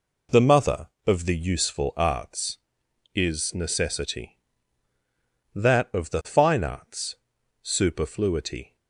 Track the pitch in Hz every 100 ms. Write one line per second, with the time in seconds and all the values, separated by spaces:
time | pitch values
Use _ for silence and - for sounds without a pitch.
0 | _ _ _ 117 127 143 78 64 - _
1 | - 92 85 85 87 85 - - 69 -
2 | 85 64 - - - - _ _ _ _
3 | _ 101 87 78 - 92 82 - 82 -
4 | 73 - 58 _ _ _ _ _ _ _
5 | _ _ _ _ _ 98 117 123 - 95
6 | 80 82 - - 156 143 73 62 _ -
7 | - - _ _ _ _ - - 92 -
8 | 78 - 104 80 - 60 - _